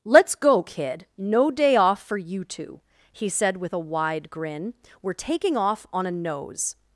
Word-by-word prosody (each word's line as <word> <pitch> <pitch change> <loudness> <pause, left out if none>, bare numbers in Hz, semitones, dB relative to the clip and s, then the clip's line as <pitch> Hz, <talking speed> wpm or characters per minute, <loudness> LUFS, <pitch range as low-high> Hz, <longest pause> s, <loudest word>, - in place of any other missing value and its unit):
"Let's 310 - +8
go, 275 -10 +5
kid. 160 +2 -7
No 225 +9 +3
day 285 -4 +4
off 195 -2 +5
for 210 - -5
you 190 0 -7
two," - - -12 0.3
he 210 -3 -5
said 190 -1 +1
with 180 -2 -7
a 180 - -3
wide 160 -1 -3
grin. 160 +7 -8 0.3
"We're 190 -1 -4
taking 325 - -2
off 210 -1 0
on 185 0 -1
a 180 - -4
nose. 170 -5 -4
190 Hz, 180 wpm, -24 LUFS, 165-220 Hz, 0.3 s, Let's